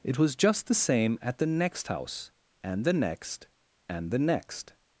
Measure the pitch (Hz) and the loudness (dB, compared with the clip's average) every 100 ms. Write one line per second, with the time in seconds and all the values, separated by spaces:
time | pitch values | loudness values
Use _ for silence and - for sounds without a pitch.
0 | - 127 156 131 202 208 - 233 - 123 | -2 2 2 4 4 4 0 0 4 4
1 | 110 113 120 123 156 160 175 - - 82 | 2 0 -4 -2 0 2 0 -4 -6 -4
2 | 64 - - _ _ _ 92 92 135 180 | -6 -10 -14 _ _ _ -4 -2 0 0
3 | 98 82 - - - _ _ _ - 85 | 0 -4 -10 -14 -16 _ _ _ -10 -6
4 | 85 123 151 143 - - - _ _ _ | -2 0 0 0 -4 -16 -16 _ _ _